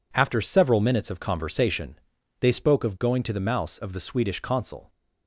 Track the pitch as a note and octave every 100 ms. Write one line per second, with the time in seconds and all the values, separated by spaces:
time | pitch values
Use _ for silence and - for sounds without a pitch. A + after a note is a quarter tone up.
0 | _ - C3+ A#2+ - F#3+ D3 A2 A2 B2
1 | - F#2 - F2 D#2+ - A#2+ - C#2+ C2+
2 | _ _ _ _ B2 A#2+ D3+ D3 A#2 F#2+
3 | A#2+ B2+ A#2+ G2+ G2 A#2 D#2+ - G#2 F#2
4 | - B2 G#2+ E2+ - B2+ - - - _
5 | _ _